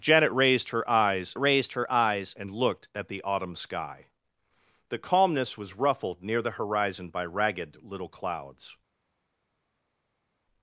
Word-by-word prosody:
Janet 155 0 +7
raised 130 -1 +4
her 115 -1 -2
eyes 95 -5 +2
raised 140 -1 +3
her 120 -1 -3
eyes 100 -5 +2
and 100 0 -11
looked 125 +3 -1
at - - -7
the 100 -1 -8
autumn 95 -3 -3
sky. - - -8 0.8
The - - -4
calmness 175 -9 +2
was 100 -3 -12
ruffled 130 - -1
near 115 +4 -1
the 120 - -3
horizon 100 -3 -2
by 90 +1 -5
ragged 90 -3 -2
little 95 -6 -10
clouds. 70 -1 -9
105 Hz, 135 wpm, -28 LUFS, 95-125 Hz, 0.8 s, Janet